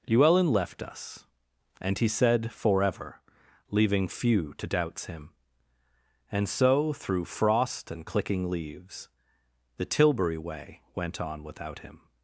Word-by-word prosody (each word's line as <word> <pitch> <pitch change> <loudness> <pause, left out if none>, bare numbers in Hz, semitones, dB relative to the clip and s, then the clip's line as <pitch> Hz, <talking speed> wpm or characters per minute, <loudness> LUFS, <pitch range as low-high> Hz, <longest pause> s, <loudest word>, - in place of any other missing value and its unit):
Llewellyn 155 +8 +6
left 95 -6 -1
us, - - -11 0.5
and 95 +1 -2
he 115 - +3
said 115 +1 +2
Forever, 100 -4 0 0.5
leaving 100 -2 +2
few 100 - 0
to - - -7
doubts - - -3
him; 80 0 -12 1.0
And 100 0 0
so, 135 +6 +3
through 95 -11 -3
frost 110 +6 0
and 80 -1 -10
clicking 95 -4 -2
leaves, 90 +2 -8 0.7
The 90 - -3
Tilbury 95 - +3
way 80 0 -10
went - - -5
on 75 -1 -6
without 75 - -10
him. - - -18
100 Hz, 125 wpm, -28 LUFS, 85-120 Hz, 1.0 s, Llewellyn